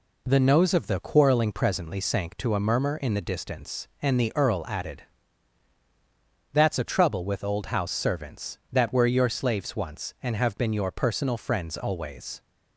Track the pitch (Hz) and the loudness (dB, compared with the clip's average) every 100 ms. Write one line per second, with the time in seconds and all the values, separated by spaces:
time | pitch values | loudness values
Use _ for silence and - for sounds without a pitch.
0 | _ _ 123 135 131 147 180 175 107 95 | _ _ 2 4 6 6 6 2 0 -4
1 | - 151 139 123 110 - 113 95 80 95 | 4 4 6 4 2 0 0 0 -6 -4
2 | - 107 85 - 117 101 104 120 143 151 | -2 -2 -2 -4 0 0 2 2 0 -2
3 | 131 104 90 90 - 80 76 - - _ | -2 -2 -2 -6 -6 -10 -10 -12 -12 _
4 | 143 127 120 - 135 92 78 101 85 69 | 0 2 0 2 2 2 -2 -6 -6 -10
5 | - _ _ _ _ _ _ _ _ _ | -16 _ _ _ _ _ _ _ _ _
6 | _ _ _ _ _ 147 156 - 120 - | _ _ _ _ _ 2 2 2 -2 2
7 | 165 104 92 98 101 104 101 110 87 - | 2 0 -2 -2 -2 -4 -2 -4 -2 -2
8 | 123 87 76 69 - - _ 127 117 127 | -2 -2 -6 -12 -14 -14 _ 0 2 2
9 | 120 123 127 - 131 107 - - 80 76 | 2 4 0 0 -2 -2 -4 -6 -6 -8
10 | - _ 127 110 120 - 117 107 95 - | -14 _ -6 0 -2 0 -2 0 -2 0
11 | 123 - 135 120 - 107 82 - 120 90 | -2 0 -2 -4 -2 -4 -4 -6 -4 -4
12 | 76 69 - - _ _ _ | -6 -10 -14 -16 _ _ _